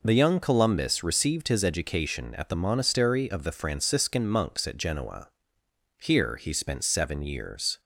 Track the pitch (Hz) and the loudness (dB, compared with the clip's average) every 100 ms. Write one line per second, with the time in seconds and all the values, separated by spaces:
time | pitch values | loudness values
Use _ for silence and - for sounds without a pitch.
0 | 110 113 151 180 - 120 113 90 67 - | 4 6 6 4 4 4 6 4 0 -2
1 | 85 - 143 160 - 113 92 82 80 87 | 0 0 0 -2 0 2 2 0 -2 -2
2 | 76 - 60 - - 85 92 120 127 - | -2 -4 -8 -8 -4 -2 0 0 0 2
3 | 120 127 135 90 78 - 78 73 - 143 | 2 0 -2 -4 -6 -4 -4 -2 0 0
4 | - 127 107 110 90 - - - 85 76 | 0 0 0 0 0 -4 -6 -4 -4 -4
5 | 58 50 - _ _ _ _ _ _ _ | -6 -10 -16 _ _ _ _ _ _ _
6 | - 151 62 57 - 73 - 67 - - | 2 2 2 -4 -4 -4 -4 -4 -2 0
7 | 71 73 71 67 50 - - - | 0 -2 -4 -6 -8 -4 -4 -4